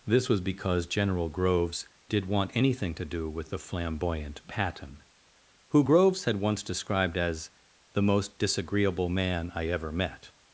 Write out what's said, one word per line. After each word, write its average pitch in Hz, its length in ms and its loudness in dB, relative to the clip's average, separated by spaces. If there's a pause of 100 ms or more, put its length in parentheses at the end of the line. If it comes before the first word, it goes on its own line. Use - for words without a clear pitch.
This 123 240 2
was 104 120 4
because 90 460 0
General 92 420 0
Groves 87 580 0 (220)
did 101 160 2
want 98 280 0
anything 117 420 0
to 90 100 -6
do 80 240 -4
with 78 200 -8
the 78 100 -6
flamboyant 80 880 -4
Patton, 80 560 -6 (680)
who 147 140 6
Groves 185 420 6
had 107 140 0
once 104 240 0
described 92 560 0
as 85 320 -2 (440)
"the 101 80 2
most 101 360 2
disagreeable 95 720 0
man 90 440 -2
I 82 140 -4
ever 80 240 -2
met." 82 400 -4 (220)